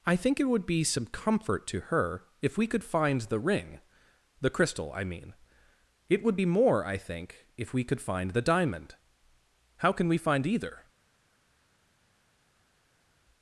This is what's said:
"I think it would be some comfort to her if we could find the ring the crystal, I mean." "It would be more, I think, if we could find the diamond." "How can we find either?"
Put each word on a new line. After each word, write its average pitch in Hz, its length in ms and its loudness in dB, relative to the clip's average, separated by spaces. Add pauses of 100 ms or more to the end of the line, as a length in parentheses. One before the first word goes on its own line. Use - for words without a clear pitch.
"I 175 100 4
think 254 240 2
it 285 80 2
would 233 180 2
be 165 180 2
some 135 220 0
comfort - 600 -2
to 92 140 -4
her 90 440 -2 (160)
if 139 160 0
we 220 80 2
could 226 180 -2
find 147 380 0
the 110 180 -2
ring 110 420 -2 (600)
the 131 100 2
crystal, 85 420 -2
I 95 100 -6
mean." 90 320 -8 (720)
"It 202 160 2
would 214 140 2
be 185 120 0
more, 175 380 4
I 98 140 -2
think, - 580 -10
if 113 160 -6
we 127 100 0
could - 200 -2
find 92 300 -2
the 120 160 0
diamond." 143 480 0 (800)
"How 180 140 2
can 175 160 0
we 165 100 4
find 143 280 0
either?" 196 360 -4 (2500)